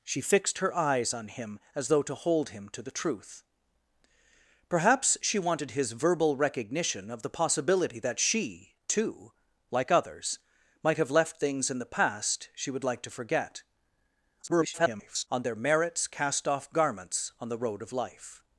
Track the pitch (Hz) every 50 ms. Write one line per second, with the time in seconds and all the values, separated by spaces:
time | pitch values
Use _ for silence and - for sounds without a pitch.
0 | _ - - 143 - - 202 196 - - - - 190 185 - 175 160 143 139 127
1 | 117 107 - 117 110 101 - - 117 107 104 - _ _ _ 151 131 117 156 147
2 | 139 - 139 - - 175 165 156 143 - 107 104 101 104 - - 113 131 _ -
3 | - 175 120 95 - - - - _ _ _ _ _ _ _ _ _ _ _ _
4 | _ _ _ _ _ _ _ _ _ _ _ _ _ _ 175 165 160 214 262 254
5 | - - - - - - - 208 175 170 170 143 147 123 104 139 139 110 117 117
6 | 139 170 180 156 160 151 143 127 147 139 - 135 110 101 127 165 170 - - 101
7 | 92 107 120 113 - 131 - - 165 151 - 160 143 147 190 185 165 120 117 117
8 | - 127 113 - - - - 226 190 117 87 85 - _ _ _ _ - - 202
9 | 226 160 - 90 - 117 _ _ _ _ _ _ _ _ 120 123 131 - 175 160
10 | - - 78 85 - - - - _ _ _ _ _ _ _ _ - 156 160 151
11 | 156 120 139 160 160 160 - _ 151 143 139 135 127 - 135 127 117 - - 202
12 | 196 131 104 104 107 - - - - - _ - - 143 127 131 120 127 123 113
13 | - - - - 120 110 160 147 104 - _ - _ _ _ _ _ _ _ _
14 | _ _ _ _ _ _ _ _ - - 170 170 156 - - - 165 165 110 101
15 | - - - - - _ 127 127 123 127 113 107 117 143 156 160 170 170 170 -
16 | - - - - 147 143 135 - - 151 143 135 - - - 165 156 147 113 92
17 | 90 - - - - - _ _ - 117 120 113 123 117 104 98 113 - 127 127
18 | 117 95 - - - - - - _ _ _